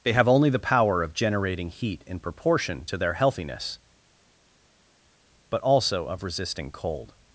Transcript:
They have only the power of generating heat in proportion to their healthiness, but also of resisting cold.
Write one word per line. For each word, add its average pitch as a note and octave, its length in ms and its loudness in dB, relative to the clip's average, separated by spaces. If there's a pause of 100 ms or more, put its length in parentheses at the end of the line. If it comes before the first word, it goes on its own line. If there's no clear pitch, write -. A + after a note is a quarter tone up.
They A#2 100 2
have A#2+ 140 6
only C#3 220 6
the B2+ 100 2
power G#2 440 4
of D#2+ 100 -6
generating G2 560 0
heat F#2+ 380 -6
in F#2 120 -8
proportion F2 680 -2
to - 140 -8
their F2 160 -2
healthiness, E2+ 680 -4 (1700)
but - 140 -4
also A2 440 2
of F2 160 -8
resisting F2 480 -8
cold. D2+ 440 -8 (220)